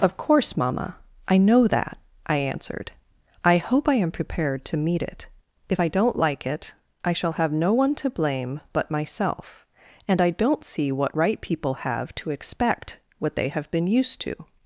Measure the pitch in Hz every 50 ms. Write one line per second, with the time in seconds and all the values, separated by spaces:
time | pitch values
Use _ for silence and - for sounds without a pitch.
0 | - 175 - - - - 302 302 - - - - 127 127 117 - - - - -
1 | - - - - - - 190 190 190 208 233 254 247 220 - 123 - - - -
2 | _ _ _ _ _ - 151 143 139 135 - - - - - - - - - -
3 | _ _ _ _ _ _ _ _ - 175 175 175 - - 254 277 - - 277 240
4 | 185 165 - - - - - - 160 143 135 135 - - - 151 151 165 175 170
5 | - - - - - - - - _ _ _ _ _ - 190 - 175 165 - 190
6 | 214 247 - - 160 156 139 - - 127 147 156 - - - _ _ _ _ _
7 | - 180 170 - - 170 160 - 165 151 151 156 165 180 220 247 269 269 294 -
8 | - 269 - - 156 147 139 131 127 123 135 151 - _ _ 160 - - 160 151
9 | 151 - - - 208 170 - - - - - - _ _ _ _ - - - _
10 | _ - 190 175 180 175 170 - 226 262 302 311 - - - - 147 139 135 131
11 | 139 - - 151 160 147 - - - - 160 151 - 135 131 - - 135 120 113
12 | 120 - - - - 165 147 - - - - _ 240 233 - - - - - _
13 | _ _ _ _ 175 151 - - - 139 - 165 143 - - 165 170 180 214 254
14 | 254 - - - - - - - - _ _ _ _